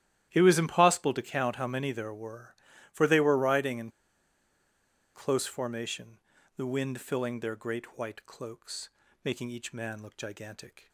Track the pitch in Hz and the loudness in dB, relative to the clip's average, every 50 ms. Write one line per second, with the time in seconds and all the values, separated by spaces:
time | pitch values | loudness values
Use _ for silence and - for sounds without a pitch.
0 | _ _ _ _ _ _ - 165 180 185 165 165 165 151 - - 175 175 175 - | _ _ _ _ _ _ 4 8 8 8 8 6 2 0 4 6 6 6 6 4
1 | - 147 123 - - - - 139 127 123 117 - 131 123 127 131 139 139 123 113 | -2 -2 -2 -2 -6 -4 -4 -2 -2 -2 -2 -4 -6 -4 -4 -2 -4 -4 -4 -4
2 | 110 110 107 107 113 110 110 117 120 - _ _ _ _ - - - _ _ - | -8 -8 -10 -10 -12 -12 -12 -14 -18 -20 _ _ _ _ -20 -20 -20 _ _ 2
3 | 156 147 160 156 147 147 143 131 131 131 135 139 139 135 123 117 113 113 _ _ | 4 6 6 6 8 6 4 4 4 4 4 2 2 -2 -6 -6 -10 -12 _ _
4 | _ _ _ _ _ _ _ _ _ _ _ _ _ _ _ _ _ _ _ _ | _ _ _ _ _ _ _ _ _ _ _ _ _ _ _ _ _ _ _ _
5 | _ _ _ - - - 135 123 - - - - 127 120 117 117 117 113 - - | _ _ _ -8 -2 0 0 0 0 -4 -6 -6 -6 -6 -6 -6 -8 -8 -8 -10
6 | 117 113 113 _ _ _ _ _ _ _ _ - 135 127 127 139 135 135 127 120 | -12 -20 -20 _ _ _ _ _ _ _ _ -8 -6 -2 -2 -2 -2 -2 -6 -8
7 | - - 143 127 123 120 120 117 113 113 110 107 - 117 117 117 117 - - - | -6 -4 -2 -2 -2 -2 -4 -4 -6 -6 -8 -6 -6 -6 -6 -6 -6 -12 -10 -8
8 | 120 110 107 - _ - - - 131 113 113 _ _ - - - - - _ _ | -8 -8 -8 -14 _ -20 -14 -12 -12 -12 -12 _ _ -14 -12 -12 -12 -16 _ _
9 | _ _ _ _ _ 131 123 - 127 120 120 120 - - - 120 113 110 110 107 | _ _ _ _ _ -6 -4 -4 -6 -8 -8 -10 -12 -12 -8 -8 -8 -8 -8 -10
10 | 107 104 _ - - 104 104 - 107 107 110 - - 117 _ - _ _ | -14 -16 _ -12 -12 -12 -10 -12 -14 -14 -14 -16 -18 -20 _ -20 _ _